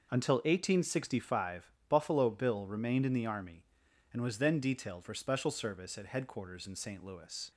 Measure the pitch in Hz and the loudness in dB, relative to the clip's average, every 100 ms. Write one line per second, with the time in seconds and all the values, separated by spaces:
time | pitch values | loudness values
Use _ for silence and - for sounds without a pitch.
0 | _ 127 135 131 156 175 - 185 160 170 | _ 0 4 4 6 2 4 2 4 -2
1 | - 123 - 113 90 87 - _ _ 147 | 0 -2 0 -2 0 -6 -12 _ _ 4
2 | - 151 123 104 127 104 98 107 117 127 | 4 4 4 2 0 0 -4 -4 0 2
3 | 135 127 113 104 90 85 _ _ _ _ | 2 0 0 -4 -6 -14 _ _ _ _
4 | _ 120 123 107 147 160 131 127 104 87 | _ -4 -4 2 2 4 2 -2 -6 -10
5 | - 107 - 131 151 - 110 92 92 - | -8 -6 -2 0 0 -2 -4 -6 -10 -10
6 | 98 127 135 - 92 90 98 95 - 95 | -6 -6 -4 -8 -10 -10 -10 -8 -8 -8
7 | 92 90 80 - - | -10 -12 -12 -12 -12